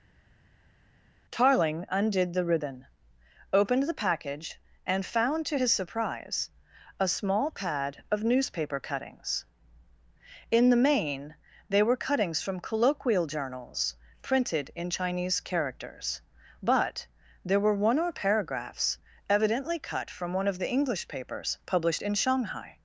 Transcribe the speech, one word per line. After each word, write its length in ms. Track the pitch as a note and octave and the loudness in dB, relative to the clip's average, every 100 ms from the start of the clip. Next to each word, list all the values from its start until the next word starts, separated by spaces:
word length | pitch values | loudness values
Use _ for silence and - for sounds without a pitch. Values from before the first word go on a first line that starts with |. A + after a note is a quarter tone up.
| _ _ _ _ _ _ _ _ _ _ _ _ _ | _ _ _ _ _ _ _ _ _ _ _ _ _
Tarling 540 | - B3+ B3+ D#3+ D#3 - | 2 4 6 2 0 -2
undid 420 | G3 A3 G3 F3+ | 0 2 2 0
the 140 | F3 E3+ | 0 2
ribbon, 400 | E3 D3 B2+ - _ _ _ _ - - | 2 0 -8 -18 _ _ _ _ -20 0
opened 300 | G3 G#3 B3 | 2 4 2
the 180 | C#4 D#4 | 0 0
package 580 | G#3 E3 C#3+ D3 E3 - _ - - | 0 0 -2 -8 -10 -14 _ -10 -2
and 180 | F#3+ | -2
found 420 | F#3 A#3 A#3+ D#4+ D4+ | 0 0 2 0 -2
to 120 | C#4+ | 0
his 180 | B3+ | 0
surprise 760 | - F3 A3+ G#3 A#2+ - - - - _ - - - | 0 -2 -2 -4 -4 -8 -8 -8 -14 _ -20 -20 -2
a 80 | F#3+ | 0
small 420 | - G3 G3 D4 | 0 0 0 0
pad 540 | - F#3+ D3 C#3 - - | -2 -4 -2 -2 -6 -4
of 100 | G#3 | -2
newspaper 580 | A3 B3+ C4 - D3+ C#3 | 2 2 2 -4 -4 -4
cuttings. 640 | - C#3 - - - - - _ - - - - _ _ - - - | -4 -6 -6 -12 -8 -8 -8 _ -20 -20 -20 -20 _ _ -20 -20 2
In 180 | A3+ B3 | 6 6
the 60 | A#3+ | 6
main 580 | C4+ C4+ D3+ C#3 D3 - _ - _ | 6 4 0 -6 -10 -16 _ -20 _
they 140 | G3 | 4
were 140 | G#3+ B3 | 4 2
cuttings 480 | - C#4 F3+ D#3+ | 0 0 0 -2
from 160 | - F#3 | -4 -6
colloquial 680 | - A3 A#3+ D4+ B3+ G3 D#3+ | -4 2 2 2 0 0 0
journals 680 | D#3 C3+ B2+ B2 - - - - - | -2 -4 -8 -10 -6 -6 -6 -20 -18
printed 480 | - C4 B3 D#3 C3+ - | 0 0 2 -2 -2 -6
in 160 | F3 | -4
Chinese 480 | - F#3 F3+ F3+ - | -2 -2 -2 -2 -4
characters, 840 | - F3+ C#3 - B2+ - - - _ - - - | -2 -2 -2 -6 -14 -10 -10 -10 _ -20 -20 -4
but 460 | F#3+ C4 B2 - - _ - - | 2 2 2 -4 -16 _ -20 -12
there 160 | F3 G3 | 0 2
were 140 | G#3 | 2
one 240 | G3+ G#3 C4+ | 2 2 2
or 120 | F4 | 0
paragraphs 880 | - G3 G#3+ E3+ B2+ A#2+ - - - - - - | -2 0 0 -2 -6 -8 -4 -4 -4 -12 -20 0
evidently 500 | G#3 G#3 A#3+ C#4+ E4+ | 2 2 0 -2 -6
cut 320 | - D3 A#2+ | -4 -6 -6
from 220 | - F3 | -8 -4
one 160 | F#3 G3 | 0 -2
of 100 | F3+ | -2
the 100 | F3+ | -2
English 380 | B3+ C#4 G#3 - | 0 0 -2 -6
papers 500 | C3+ B2 A2 - - | -10 -8 -8 -6 -8
published 380 | - F3+ E3 D#3 | -2 0 2 0
in 140 | - | -2
Shanghai. 640 | G#3 C4 C4 G#3+ A#2+ G2 - | -2 0 0 -2 -6 -12 -18